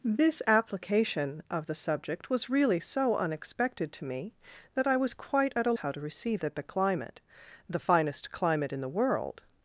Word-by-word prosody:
This 305 +8 +3
application 205 -8 +2
of 165 -2 -3
the 155 - -4
subject 155 - -4
was 250 -2 0
really 265 -9 +4
so 245 +5 +1
unexpected 165 - -2
to 155 - -9
me 130 - -7 0.4
that 260 +1 +1
I 265 -1 +5
was 260 -2 +1
quite 275 -1 +1
at 235 0 +1
a 240 - +4
how 145 -11 -4
to 145 - -9
receive 165 +6 -4
that 150 -2 -4
the 145 - -4
climate 190 +5 -1 0.5
"The 175 -2 -4
finest 160 -5 +3
climate 155 -6 0
in 135 - -4
the 130 +5 -6
world!" 255 +4 0
190 Hz, 180 wpm, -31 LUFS, 155-240 Hz, 0.5 s, I